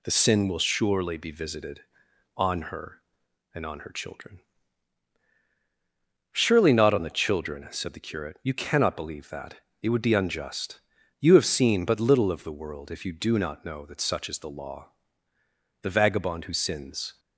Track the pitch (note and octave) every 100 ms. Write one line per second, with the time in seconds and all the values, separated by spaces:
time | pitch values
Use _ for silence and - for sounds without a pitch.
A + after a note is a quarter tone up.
0 | - - - G#2+ G2 E2 - - G#2+ G2
1 | F2 E2 D#2+ D2 D#2+ D#2 D2 C#2+ _ _
2 | _ _ _ - F#2 F2+ D#2+ D#2+ D#2 -
3 | _ _ _ _ _ E2+ D#2+ C#2+ - -
4 | - - - F#2+ _ _ _ _ _ _
5 | _ _ _ _ _ _ _ _ _ _
6 | _ _ _ - - A#3 F3+ A#2 G#2+ G2+
7 | D#2+ - - F#2+ D#2 C#2+ C#2+ - - D2+
8 | - D#2+ D2+ - C3 C3 - D3+ A2 -
9 | D#2+ D2+ - C#2+ C#2 - _ _ G#2+ A#2
10 | A#2 G#2 F#2 D#2+ C#2+ - - - _ _
11 | _ _ D3+ F3+ - - B2 G2+ F2+ A2
12 | A#2 C3+ G2 E2 D#2+ D2+ D2+ D2 C#2+ D#2+
13 | F#2 D#2+ A2 A2+ E2+ C#2+ E2+ D2+ D2 -
14 | - E2+ - D2 D#2 C#2+ C#2 C#2 - _
15 | _ _ _ _ _ _ _ _ G2 G2+
16 | G#2+ G2 F2+ E2+ D#2 E2+ - D#2 C#2+ -
17 | - - _